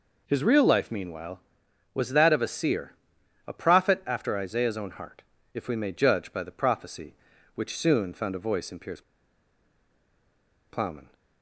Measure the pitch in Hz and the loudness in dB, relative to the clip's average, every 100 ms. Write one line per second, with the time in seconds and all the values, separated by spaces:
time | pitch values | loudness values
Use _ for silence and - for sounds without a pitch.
0 | _ _ _ 139 165 294 226 107 - 110 | _ _ _ 0 4 6 6 4 0 -6
1 | 90 80 82 92 _ _ _ _ _ - | -6 -8 -10 -12 _ _ _ _ _ -6
2 | 120 139 160 151 113 - 135 95 69 _ | 0 4 4 4 0 -2 -2 -2 -4 _
3 | _ _ _ _ - - 165 180 190 185 | _ _ _ _ -16 -2 4 4 4 0
4 | - 120 - 104 95 113 120 107 101 - | -2 -6 -2 -4 -2 -2 -2 -2 -8 -10
5 | 80 - _ _ _ 120 - 113 104 90 | -16 -18 _ _ _ -10 -4 -4 -4 2
6 | 135 95 - 95 87 - 131 - - - | 4 4 -2 -8 -8 -2 0 0 -6 -14
7 | 76 _ _ _ _ - 110 - 165 135 | -14 _ _ _ _ -8 -8 -2 2 2
8 | 92 85 104 95 107 95 - 90 - 87 | 0 -6 -6 -4 -2 -4 -4 -14 -12 -14
9 | _ _ _ _ _ _ _ _ _ _ | _ _ _ _ _ _ _ _ _ _
10 | _ _ _ _ _ _ _ - 98 73 | _ _ _ _ _ _ _ -6 -4 -6
11 | 67 _ _ _ | -18 _ _ _